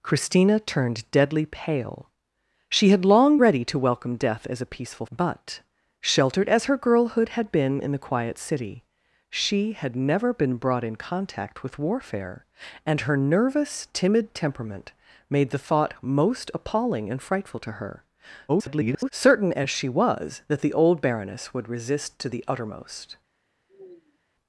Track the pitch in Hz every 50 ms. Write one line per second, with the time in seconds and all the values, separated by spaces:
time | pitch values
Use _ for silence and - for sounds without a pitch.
0 | - - 160 139 - - - 180 185 202 214 214 214 - - 151 127 120 113 110
1 | - _ - 139 139 143 156 156 156 - - - - - 156 135 113 - - -
2 | - _ _ _ _ _ _ _ _ _ _ _ _ _ - - 214 190 202 190
3 | 180 196 202 226 262 294 302 285 254 226 156 127 117 - - 143 127 127 123 -
4 | - 123 120 113 147 117 110 110 - - 127 117 127 _ - - 123 - - -
5 | 113 - 123 - 175 165 - - _ - - - _ _ _ _ _ _ _ _
6 | - - - - 139 131 - 185 196 - 208 233 - - 277 254 - 247 240 233
7 | 240 226 - 226 226 - - 240 226 - - 160 139 135 139 139 - 143 143 135
8 | - - 135 120 117 117 - - - - 160 135 120 101 - 117 _ _ _ _
9 | _ _ _ _ _ _ - - - - 208 202 208 220 214 - - 131 117 123
10 | 131 139 156 202 233 247 240 - 156 131 127 117 131 131 127 123 117 113 110 -
11 | - - 175 185 196 - - - 101 - _ - - 131 - - 147 165 226 262
12 | - - - 101 95 90 95 - _ _ _ _ - - - - _ 156 156 147
13 | - 131 147 139 135 139 160 196 240 269 269 294 294 - - - - _ - -
14 | 185 185 214 233 214 - _ - 170 147 131 - 117 110 98 95 - - _ _
15 | _ _ - - _ _ 139 143 143 127 - 135 - - 165 151 151 - - -
16 | - 127 135 143 151 208 254 - - - - 214 _ - - 220 240 247 180 113
17 | 107 98 120 135 - - 190 196 196 - - 117 - 117 110 - 110 - - -
18 | _ _ _ _ _ - - - - - 147 196 - 139 139 151 113 113 135 -
19 | - 269 - - - 254 269 214 202 175 - 139 135 135 - - - 131 120 156
20 | 233 226 123 - 82 76 - - _ - 151 - - 147 - - 160 170 180 151
21 | - 131 120 110 98 98 101 117 - - - 127 110 110 120 120 113 120 143 143
22 | - - _ _ - 127 117 117 - - 135 127 117 107 - - - - - -
23 | - _ - _ _ _ _ _ _ _ _ _ _ _ 381 392 381 370 349 339
24 | 311 302 302 285 _ _ _ _ _